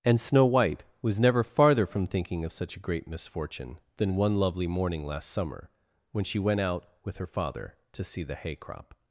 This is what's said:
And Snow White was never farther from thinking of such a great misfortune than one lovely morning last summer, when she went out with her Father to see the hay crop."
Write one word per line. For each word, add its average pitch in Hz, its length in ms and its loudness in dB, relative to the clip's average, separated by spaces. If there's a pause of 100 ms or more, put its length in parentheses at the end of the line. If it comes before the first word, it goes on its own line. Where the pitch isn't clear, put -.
And 120 160 6
Snow 135 260 6
White 120 380 2 (180)
was 107 180 0
never 120 240 6
farther 143 420 4
from 95 200 -2
thinking 87 380 -4
of 80 80 -6
such - 240 -8
a - 40 -14
great 87 280 -4
misfortune 78 720 -8 (180)
than 98 180 0
one 104 200 2
lovely 90 320 0
morning 85 380 -2
last 73 240 -8
summer, 82 400 -6 (420)
when 104 120 -2
she - 160 -4
went 101 200 2
out 90 260 -2 (180)
with 98 140 -8
her 92 100 -8
Father 62 480 -8 (160)
to - 120 -10
see 90 200 -6
the 71 120 -8
hay 78 200 -8
crop." - 400 -16 (160)